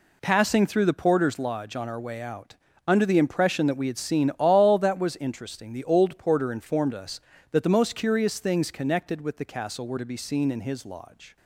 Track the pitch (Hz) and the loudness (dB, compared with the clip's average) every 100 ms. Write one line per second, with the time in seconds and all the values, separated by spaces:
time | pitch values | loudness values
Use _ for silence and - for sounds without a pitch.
0 | _ _ - 196 208 220 202 214 190 - | _ _ 0 2 4 4 2 4 2 2
1 | 180 180 165 135 127 110 107 127 117 117 | 2 4 2 0 -6 -6 -8 -8 -8 -8
2 | 120 117 120 107 - - _ _ - 196 | -10 -10 -10 -12 -16 -20 _ _ 2 4
3 | 202 180 147 - 185 - 147 135 135 120 | 6 4 4 2 0 2 -2 0 -4 -6
4 | - 165 139 - 160 196 208 202 190 180 | -2 0 0 2 4 6 6 4 0 -2
5 | 180 - 135 - 113 - 110 120 135 170 | -4 -4 -8 -8 -14 -14 -12 -10 0 2
6 | 185 - 170 156 127 113 - 151 143 110 | 2 0 0 0 0 -6 -4 -2 -2 -4
7 | 95 - _ - _ 156 165 202 233 - | -12 -16 _ -20 _ -2 2 2 2 -2
8 | 220 220 214 - 196 175 151 - 135 175 | -2 0 0 -2 -2 -2 -2 -4 -2 -2
9 | - 156 151 - 147 127 107 - 123 127 | -4 -8 -8 -8 -10 -8 -8 -10 -8 -8
10 | 120 123 - 143 143 117 104 135 104 87 | -8 -10 -6 -2 -2 -2 -6 -8 -10 -14
11 | - _ - _ | -16 _ -20 _